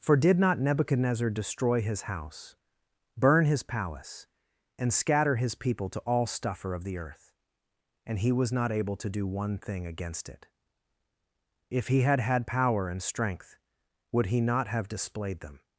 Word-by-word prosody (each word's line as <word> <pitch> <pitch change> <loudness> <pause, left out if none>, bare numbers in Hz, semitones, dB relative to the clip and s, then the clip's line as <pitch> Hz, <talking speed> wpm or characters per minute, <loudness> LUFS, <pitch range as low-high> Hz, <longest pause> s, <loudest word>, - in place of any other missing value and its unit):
For 150 -2 +6
did 175 +6 +6
not 185 -2 +4
Nebuchadnezzar 130 -4 +1
destroy 115 +3 0
His 110 -2 -3
house, 80 -6 -9 0.6
burn 140 +7 +7
His 145 -4 +3
palace, 95 - -7 0.5
and 125 -1 0
scatter 150 +1 +4
His 120 -1 -1
people 115 -7 -3
to - - -7
all 120 0 +1
stuffer 95 -5 -5
of 90 -1 -7
the 95 -1 -6
earth, 80 -4 -13 0.7
and 115 -1 -5
He 115 +6 +2
was 125 -1 +1
not 120 -2 0
able 105 -2 -2
to 105 - -6
do 100 -1 -3
one 100 +1 -4
thing 95 -3 -7
against 85 0 -7
it? - - -18 1.2
If 125 -1 -2
He 135 +1 +5
had 140 +1 +4
had 125 -1 +1
power 115 -5 +1
and 90 +1 -6
strength, 105 -7 -4 0.5
would 120 -4 +1
he 120 +3 +1
not 120 +2 +1
have 110 -2 -3
displayed 100 -4 -5
them? 70 -2 -15
115 Hz, 165 wpm, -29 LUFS, 95-125 Hz, 1.2 s, burn